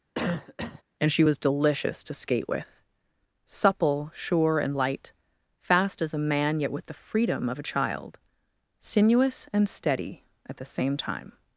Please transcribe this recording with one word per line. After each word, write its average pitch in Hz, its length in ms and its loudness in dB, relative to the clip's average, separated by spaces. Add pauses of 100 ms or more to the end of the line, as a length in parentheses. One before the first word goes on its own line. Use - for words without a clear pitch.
(1000)
And 151 120 2
she 165 120 4
was 151 160 4
delicious 143 640 0
to 147 100 -8
skate - 340 -2
with - 180 -4 (800)
supple, 151 680 0
sure, 160 460 2
and 139 180 -2
light, 135 380 -2 (460)
fast 185 420 2
as 156 140 -2
a 151 40 -2
man 151 420 2
yet 131 100 -2
with 143 160 -6
the 156 60 -12
freedom 180 560 -2
of 131 100 -4
a 147 40 -10
child, - 560 -4 (600)
sinuous 240 760 2
and 208 160 2
steady 98 540 -4 (240)
at - 120 -10
the 135 60 -8
same 135 320 -2
time. - 360 -8 (240)